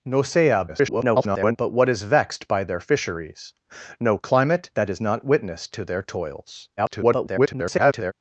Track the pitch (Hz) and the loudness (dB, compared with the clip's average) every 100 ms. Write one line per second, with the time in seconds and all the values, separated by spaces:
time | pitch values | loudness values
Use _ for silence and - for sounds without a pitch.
0 | 127 135 135 175 156 104 90 - 139 113 | 0 0 2 4 4 4 0 0 0 2
1 | 117 110 107 95 104 117 117 117 127 110 | 2 2 2 0 0 0 -2 2 2 0
2 | 101 143 - - - 101 95 87 - 147 | 2 2 2 -8 -4 -2 -2 -8 -2 -2
3 | - 82 80 - - _ _ - - - | -2 -8 -10 -16 -20 _ _ -20 -20 -2
4 | 120 101 - 131 135 175 - - 101 90 | 0 0 2 2 4 0 -2 -4 -4 -2
5 | 110 110 135 143 95 80 - - 92 90 | -4 -4 0 0 0 -12 -12 -12 -6 -6
6 | - 95 78 69 - - - - 104 - | -6 -8 -6 -10 -18 -20 -18 -6 -6 0
7 | 117 120 - 98 139 135 123 185 139 131 | 2 2 -2 0 0 0 -4 2 2 0
8 | 92 - | -6 -6